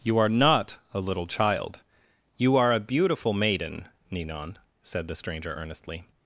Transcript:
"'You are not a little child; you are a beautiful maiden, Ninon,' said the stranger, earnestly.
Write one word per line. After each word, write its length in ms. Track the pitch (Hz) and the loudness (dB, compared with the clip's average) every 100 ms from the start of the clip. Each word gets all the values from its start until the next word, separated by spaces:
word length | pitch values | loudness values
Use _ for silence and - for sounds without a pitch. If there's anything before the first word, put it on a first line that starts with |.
"'You 140 | 113 110 | 4 4
are 120 | 107 | 4
not 480 | 113 143 143 98 - _ | 6 6 4 0 -12 _
a 60 | 101 | -4
little 280 | 95 92 87 | -2 -4 -4
child; 540 | - 104 98 - - _ _ _ _ _ - | 0 2 2 -4 -12 _ _ _ _ _ 0
you 180 | 123 | 4
are 180 | 131 120 | 4 4
a 60 | 113 | 2
beautiful 540 | 104 135 180 156 117 | 0 -2 0 0 -2
maiden, 540 | 101 107 95 80 78 87 _ _ | 2 2 0 -4 -8 -14 _ _
Ninon,' 480 | 90 80 78 76 - _ _ | -8 -6 -8 -10 -14 _ _
said 260 | - 90 82 | -8 -6 -6
the 80 | |
stranger, 380 | 82 - 80 82 | -8 -8 -8 -8
earnestly. 520 | 80 80 78 - 82 - _ | -8 -10 -12 -12 -12 -14 _